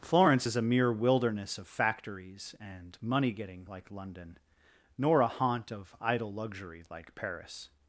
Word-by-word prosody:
Florence 150 Hz, -8 st, +5 dB
is 120 Hz, -1 st, -2 dB
a 120 Hz, -, +1 dB
mere 120 Hz, +1 st, +3 dB
wilderness 115 Hz, -4 st, +1 dB
of 100 Hz, -4 st, -15 dB
factories 100 Hz, -1 st, -4 dB
and 95 Hz, -4 st, -16 dB
money 130 Hz, +2 st, +1 dB
getting 95 Hz, -4 st, -12 dB
like 95 Hz, 0 st, -16 dB
London, 95 Hz, -3 st, -14 dB, 0.6 s
nor 155 Hz, +4 st, +5 dB
a 115 Hz, -, +4 dB
haunt 120 Hz, -2 st, -2 dB
of 100 Hz, -4 st, -13 dB
idle 115 Hz, -2 st, -1 dB
luxury 95 Hz, -6 st, -11 dB
like -, -, -16 dB
Paris. -, -, -9 dB
110 Hz, 150 wpm, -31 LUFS, 95-120 Hz, 0.6 s, Florence